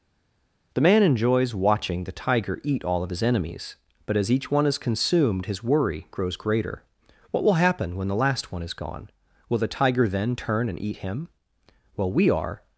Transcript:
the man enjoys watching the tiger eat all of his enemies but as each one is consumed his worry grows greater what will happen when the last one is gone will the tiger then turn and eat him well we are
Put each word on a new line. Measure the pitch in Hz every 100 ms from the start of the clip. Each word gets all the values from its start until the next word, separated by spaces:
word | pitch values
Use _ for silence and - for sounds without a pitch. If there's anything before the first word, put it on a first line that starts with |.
| _ _ _ _ _ _ _
the | -
man | 156 214
enjoys | 196 117 117 127 127
watching | 107 98 104 - 87 85
the |
tiger | - - 123 101 92
eat | 147 135 87
all | 90
of | 87
his | 87
enemies | 117 120 73 - - - _ _ -
but | 104
as | 101
each | 131 -
one | 143 147
is | 135
consumed | 127 110 - 175 131 92
his | 92 95
worry | 113 151 113 78 -
grows | - 92 90
greater | 107 110 - - _ _ _ _ _
what | -
will | - 165
happen | 180 180 90 92
when | 95
the | 101
last | 135 127 -
one | 87
is | 85
gone | - 80 - 95 _ _ _ _
will | 117
the | 110
tiger | - 135 123 113
then | 98 110 123
turn | - 110 120
and | 85
eat | 104 -
him | 95 110 170 _ _ _ _ _ _ -
well | 92
we | 117 196
are | 85 - 110 _